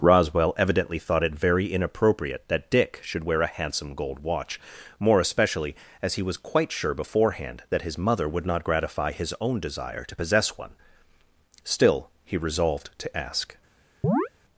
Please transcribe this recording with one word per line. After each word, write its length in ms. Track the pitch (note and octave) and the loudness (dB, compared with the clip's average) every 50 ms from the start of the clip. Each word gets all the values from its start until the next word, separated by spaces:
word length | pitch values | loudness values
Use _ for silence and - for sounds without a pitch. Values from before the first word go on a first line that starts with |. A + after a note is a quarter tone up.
Roswell 540 | D2 E2+ F2+ F#2 E2+ D#2 D#2+ E2+ D#2+ E2 - | 8 8 8 8 6 4 2 2 2 2 2
evidently 400 | - G2 F#2+ F2 F#2+ E2+ - E2 | 2 2 2 2 0 0 0 -6
thought 260 | E2 - - F2 D#2+ E2 | -8 -2 0 0 2 2
it 120 | E2 D2+ | 0 -2
very 360 | D2 - F2+ F2 F#2 G2 F#2 | 0 2 2 2 2 0 -2
inappropriate 720 | F2+ F#2 F2+ E2+ - - A2 A2 G#2+ - E2 C#2 C2 - _ | -2 -2 -2 -2 -2 2 2 2 4 2 -4 -6 -8 -10 _
that 240 | - E2+ D#2 - _ | -2 -2 -2 0 _
Dick 280 | B2 B2 G#2+ - - - - | 2 2 2 2 -4 -16 -12
should 220 | - - F#2 D#2+ | -8 -6 -4 -2
wear 180 | E2+ E2 D#2+ | 0 2 2
a 80 | E2 E2+ | 2 0
handsome 440 | - - E2 D2 - - D#2+ C#2+ C#2 | -2 -6 -6 -6 -6 -8 -8 -8 -8
gold 260 | C#2 D2 C2+ C2+ C2+ | -6 -6 -6 -8 -8
watch, 400 | C#2+ D#2+ E2+ C#2+ C2+ - - - - - - - - - - _ | -4 -4 -4 -4 -4 -8 -12 -14 -14 -20 -20 -20 -20 -20 -10 _
more 220 | G#2 A2 G#2+ F#2+ | 4 4 6 6
especially 560 | E2 - - - G#2+ G2+ - F2 D2+ D2 C#2+ - - - - - | 4 2 2 2 2 2 0 -4 -4 -6 -8 -12 -20 -20 -12 -6
as 120 | - F#2 - | -6 -4 -2
he 80 | - | -2
was 160 | F#2+ F#2 F2 - | -4 -4 -4 -6
quite 340 | - - - D#3 E3 - | -10 -2 0 0 0 0
sure 220 | - - - D#2 C#2+ | -4 -4 -4 -4 -2
beforehand 680 | C#2+ D2+ - - A2 A2 G#2+ - - D2+ B1 B1 - - _ | -4 -6 0 2 2 2 2 2 -4 -10 -12 -12 -14 -6 _
that 120 | F2 E2 | -4 -4
his 160 | F2 E2+ D#2 E2+ | -4 -6 -6 -2
mother 300 | F2+ A2 A#2+ G2+ D#2 D2+ | 0 0 0 0 -2 -2
would 180 | D#2 F2 D#2+ | -2 -4 -2
not 180 | F2+ E2+ E2+ - | -2 -2 -2 0
gratify 480 | - D#2+ D#2+ D#2 D#2 - - D2+ D2+ | 0 0 0 0 -2 -4 -4 -4 -4
his 220 | - - F2 D2+ - - | -4 -4 -6 -6 -4 -4
own 200 | G#2+ B2 C3 G#2 | -4 -2 -2 -2
desire 460 | - D2+ C#2+ - B1 B1 A1+ A1+ - | -4 -6 -8 -8 -8 -8 -10 -10 -12
to 100 | - - | -12 -6
possess 420 | - E2+ E2 G2 G#2+ G#2 - - | -6 0 4 4 4 4 2 -6
one. 160 | - - - - _ _ _ _ _ _ _ _ _ _ _ _ _ _ _ _ - _ | -8 -14 -14 -16 _ _ _ _ _ _ _ _ _ _ _ _ _ _ _ _ -18 _
Still 460 | - - - C3 G#2+ D2+ C2 - - _ _ _ | -8 2 4 6 4 4 2 -4 -10 _ _ _
he 120 | - G#2 | -4 -4
resolved 540 | E2+ D#2+ D#2+ D2+ E2+ E2+ D#2+ D2 D2 - - _ - | -2 -2 -2 0 2 2 2 0 -2 -8 -14 _ -10
to 180 | - - - | -10 -8 -6
ask. 400 | E2+ C#2 B1+ - - - - - _ _ _ _ _ _ _ _ _ - D#3 G#3+ C#4+ G4 C5 _ _ _ _ _ | -6 -8 -6 -8 -8 -8 -8 -16 _ _ _ _ _ _ _ _ _ -2 0 0 0 -2 -4 _ _ _ _ _